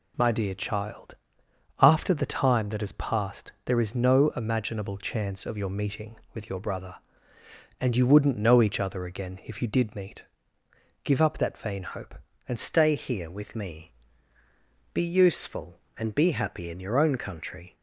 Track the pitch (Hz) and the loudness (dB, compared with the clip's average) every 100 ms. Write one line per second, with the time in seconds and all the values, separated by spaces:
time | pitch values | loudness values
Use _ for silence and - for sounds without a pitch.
0 | _ - 120 113 104 95 - 104 104 - | _ 0 2 2 -2 -4 -4 -4 -4 -10
1 | - - _ _ _ _ _ - 143 160 | -18 -20 _ _ _ _ _ 6 6 6
2 | - 165 - - 135 120 107 104 104 - | 0 -2 -2 0 2 2 0 -4 -6 -6
3 | - 113 98 - - _ - 120 110 120 | -2 -2 -2 -8 -18 _ -2 0 2 2
4 | 123 131 151 - 110 113 - 110 104 98 | 4 4 4 0 -2 -2 -2 -4 -4 -6
5 | - 110 101 98 - 107 98 101 104 - | -4 -2 -2 -2 -4 -2 -4 -2 -4 -6
6 | 107 110 - 113 - 95 107 95 90 - | -12 -14 -12 -12 -8 -6 -4 -6 -8 -16
7 | _ _ _ _ - - - _ 131 117 | _ _ _ _ -20 -20 -20 _ 0 2
8 | 123 147 139 104 110 123 107 - 98 92 | 6 6 6 2 6 6 6 0 -4 -4
9 | 90 90 92 92 - - 113 127 113 104 | -8 -8 -8 -10 -12 -6 0 0 0 -4
10 | 95 - - _ _ _ _ _ _ _ | -12 -14 -20 _ _ _ _ _ _ _
11 | - 135 156 - 120 - 110 98 92 98 | -2 2 2 2 -4 -2 -6 -6 -8 -10
12 | - - - _ - 120 - - 156 143 | -12 -16 -18 _ -8 -4 0 4 4 2
13 | - 107 82 95 104 113 98 78 80 _ | -2 -6 -4 -10 -8 -8 -8 -10 -16 _
14 | _ _ _ _ _ _ _ _ _ - | _ _ _ _ _ _ _ _ _ -4
15 | 175 180 180 - - 90 85 - _ - | 0 6 6 4 -6 -8 -10 -18 _ -6
16 | 117 107 170 113 110 - 85 85 92 123 | -2 2 2 2 -4 -4 -8 -8 -2 2
17 | 156 131 - 82 - 80 90 _ | 2 0 -6 -8 -10 -12 -16 _